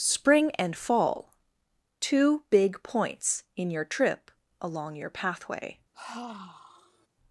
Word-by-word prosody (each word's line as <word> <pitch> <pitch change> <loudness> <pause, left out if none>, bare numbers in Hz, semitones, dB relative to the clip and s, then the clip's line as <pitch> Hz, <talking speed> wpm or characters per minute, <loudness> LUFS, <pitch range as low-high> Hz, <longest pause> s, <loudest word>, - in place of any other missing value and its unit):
Spring 300 +2 +5
and 180 -3 -2
Fall; 235 -2 0 0.7
two 290 +1 +3
big 195 -3 +4
points - - -1
in 180 -3 -4
your 155 -2 -4
trip 265 - -1 0.3
along 155 -3 -8
your 145 - -10
Pathway. - - -6
195 Hz, 100 wpm, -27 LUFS, -, 0.7 s, Spring